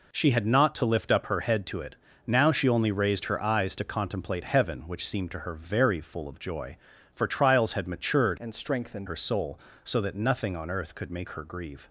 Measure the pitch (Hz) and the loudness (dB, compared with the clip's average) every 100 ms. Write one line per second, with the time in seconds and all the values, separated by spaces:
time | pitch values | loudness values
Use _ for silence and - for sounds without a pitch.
0 | _ - 151 120 107 131 151 - 120 113 | _ 2 4 4 4 4 4 4 2 2
1 | - 104 - 92 101 110 92 90 71 - | 4 0 2 -2 0 0 0 -8 -8 -14
2 | _ _ - 120 147 147 131 117 110 98 | _ _ 0 4 4 4 4 4 4 2
3 | 101 101 - 101 104 110 95 - 104 110 | 2 2 0 -2 0 0 0 -2 -4 -2
4 | 98 98 - 90 - 135 90 67 78 87 | -2 -4 -4 -6 2 2 2 -4 -8 -6
5 | - 104 90 80 90 80 80 107 127 87 | -2 -2 -4 -6 -8 -10 -2 2 2 2
6 | 76 87 73 69 95 80 65 - - - | -6 -8 -8 -8 -6 -6 -8 -12 -20 -20
7 | _ - 110 - 135 131 113 107 87 85 | _ -4 -2 4 4 6 4 0 -4 -4
8 | - 147 113 85 113 - - 131 120 104 | 0 2 2 0 -8 -10 -4 -4 -4 -8
9 | 98 - - 107 78 69 - - - 120 | -6 -4 0 0 -2 -8 -18 -12 -2 0
10 | 98 98 117 127 104 87 80 95 80 - | 0 -2 0 0 -2 -4 -4 -6 -6 -8
11 | 76 87 90 - 78 90 85 69 - | -8 -6 -8 -10 -10 -8 -10 -12 -16